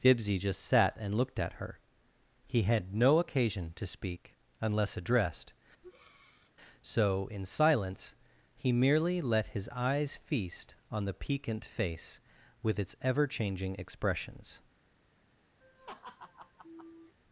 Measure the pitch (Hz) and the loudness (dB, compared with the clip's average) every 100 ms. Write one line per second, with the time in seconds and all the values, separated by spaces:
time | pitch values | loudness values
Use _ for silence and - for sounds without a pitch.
0 | 127 123 104 95 98 92 - 123 95 - | 6 6 2 2 0 -2 4 6 6 2
1 | 101 107 131 - 87 - 95 - _ _ | -2 0 0 0 -4 -4 -12 -12 _ _
2 | _ _ _ _ - 120 101 117 92 104 | _ _ _ _ -2 0 2 2 0 2
3 | 123 160 170 139 117 98 82 - 95 - | 6 4 2 0 0 0 -6 -6 -8 -4
4 | 92 87 - _ _ _ 110 104 101 - | -6 -6 -12 _ _ _ -2 0 0 -2
5 | 90 123 87 - - _ _ - 359 - | 0 2 2 -4 -16 _ _ -20 -20 -20
6 | - - - - _ - - - - - | -20 -20 -20 -20 _ -20 -20 -18 -4 2
7 | 104 95 98 104 95 - 151 131 95 95 | 2 2 -2 -6 -6 2 4 4 0 -6
8 | - - _ _ _ - 131 120 131 156 | -12 -14 _ _ _ -4 0 4 4 4
9 | 170 180 139 110 - - 95 127 123 143 | 2 -2 2 0 0 -6 -6 -4 -2 0
10 | 147 - - 127 90 - - - _ 107 | -2 -6 -4 -2 -2 -8 -14 -18 _ -4
11 | 98 92 - 139 - 110 - - 92 80 | -2 -4 -4 -4 -2 -6 -6 -4 -2 -2
12 | - - _ - - _ 110 104 98 - | -8 -10 _ -20 -20 _ -2 0 -4 -2
13 | 131 127 143 - 104 92 95 92 90 - | 0 0 0 0 -2 -2 -4 -4 -10 -2
14 | 101 87 - - - - _ _ _ _ | -2 -2 -6 -12 -14 -14 _ _ _ _
15 | _ _ _ _ _ _ 523 523 523 339 | _ _ _ _ _ _ _ _ -20 -18
16 | 262 - 175 - - _ 330 330 330 330 | -20 -20 -20 -20 -20 _ -20 -18 -18 -20
17 | 330 _ _ | -20 _ _